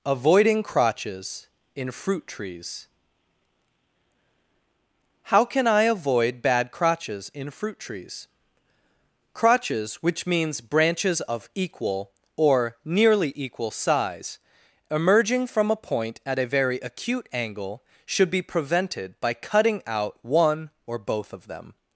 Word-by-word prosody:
Avoiding 185 Hz, -, +5 dB
Crotches 105 Hz, -, -2 dB, 0.3 s
in 130 Hz, -2 st, -6 dB
Fruit 190 Hz, +7 st, -4 dB
Trees. 90 Hz, -4 st, -10 dB, 2.4 s
How 200 Hz, +4 st, +5 dB
can 260 Hz, 0 st, 0 dB
I 215 Hz, -1 st, +6 dB
avoid 130 Hz, -, +1 dB
bad 125 Hz, 0 st, +2 dB
crotches 165 Hz, -, -1 dB
in 145 Hz, 0 st, -8 dB
fruit 215 Hz, +9 st, -7 dB
trees? -, -, -11 dB, 1.1 s
Crotches, 230 Hz, -, +2 dB
which 170 Hz, 0 st, -2 dB
means 165 Hz, -5 st, 0 dB
branches 165 Hz, -, +2 dB
of 115 Hz, -3 st, -7 dB
equal 100 Hz, -, -4 dB, 0.2 s
or 125 Hz, -7 st, +3 dB
nearly 200 Hz, -1 st, +4 dB
equal 125 Hz, -5 st, -6 dB
size, -, -, -2 dB, 0.5 s
emerging 210 Hz, +11 st, +4 dB
from 215 Hz, -3 st, 0 dB
a 220 Hz, -, +3 dB
point 115 Hz, -, -5 dB
at 135 Hz, -1 st, -2 dB
a 130 Hz, -, 0 dB
very 130 Hz, -1 st, +1 dB
acute 235 Hz, -, -5 dB
angle, 105 Hz, -2 st, -6 dB, 0.2 s
should 190 Hz, -3 st, +2 dB
be 185 Hz, 0 st, +1 dB
prevented 170 Hz, -, -2 dB
by 120 Hz, -1 st, 0 dB
cutting 215 Hz, -, +1 dB
out 105 Hz, -2 st, -4 dB
one 155 Hz, +3 st, +2 dB, 0.2 s
or 120 Hz, -, -5 dB
both 105 Hz, -1 st, -5 dB
of -, -, -14 dB
them. -, -, -14 dB
155 Hz, 120 wpm, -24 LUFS, 120-195 Hz, 2.4 s, I